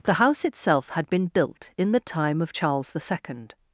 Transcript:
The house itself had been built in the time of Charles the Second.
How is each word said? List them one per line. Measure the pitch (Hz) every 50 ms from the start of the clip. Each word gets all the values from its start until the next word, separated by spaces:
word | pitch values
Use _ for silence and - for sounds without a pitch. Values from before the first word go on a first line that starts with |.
| _
The | - 180
house | 165 233 277 294 - -
itself | 330 - - - 190 156 135 - -
had | - 160 156 -
been | 190 185 185
built | 170 _ 185 147 123 - _ - - _
in | - 180 208
the | 220 247
time | _ - - 165 151 151 151 160
of | 165 160
Charles | - - 170 151 139 139 135 -
the | - 160
Second. | - - 190 - - - 131 120 113 110 - _ _ _